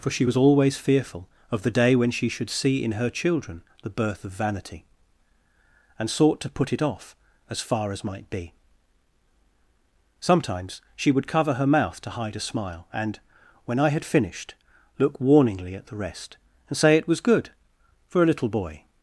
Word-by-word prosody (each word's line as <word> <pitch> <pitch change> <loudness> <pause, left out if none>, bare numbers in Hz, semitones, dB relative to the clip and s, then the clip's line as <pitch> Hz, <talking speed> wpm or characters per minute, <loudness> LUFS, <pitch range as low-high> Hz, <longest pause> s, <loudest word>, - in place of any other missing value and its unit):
For 135 - -2
she 135 -1 0
was 125 0 +1
always 140 +1 +6
fearful 125 -11 -1 0.2
of 120 -5 -3
the 125 - -1
day 120 +1 +6
when 120 -1 +4
she 120 0 -1
should - - -6
see 135 -2 0
in 110 - -1
her 120 +3 -2
children 135 - -3 0.2
the 115 - -7
birth 105 -1 -4
of 100 - -10
vanity, 100 -1 -6 1.1
and 110 0 -3
sought 155 +4 +4
to - - -6
put 140 -2 -3
it - - -2
off 145 -10 -4 0.3
as - - -6
far 105 -2 -2
as 100 +2 -9
might 95 -2 -10
be. 85 -2 -9 1.7
Sometimes 95 - 0
she 145 - +2
would 135 -1 0
cover 155 -3 +1
her 135 +1 -1
mouth 150 0 +2
to - - -10
hide 110 -3 -7
a - - -9
smile, 90 -7 -6
and, 110 -1 -5 0.5
when 120 +2 -2
I 155 +2 +5
had 160 +2 -2
finished, - - -1 0.4
look 140 +3 +1
warningly 120 -10 +4
at 100 - -15
the 105 - -13
rest, 105 - -10 0.3
and - - -5
say 155 -1 +7
it 160 - +2
was 165 -2 +2
good, 225 +6 +3 0.6
for 180 -2 +3
a - - +5
little 145 -6 +1
boy. 85 -9 -6
120 Hz, 185 wpm, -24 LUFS, 105-145 Hz, 1.7 s, say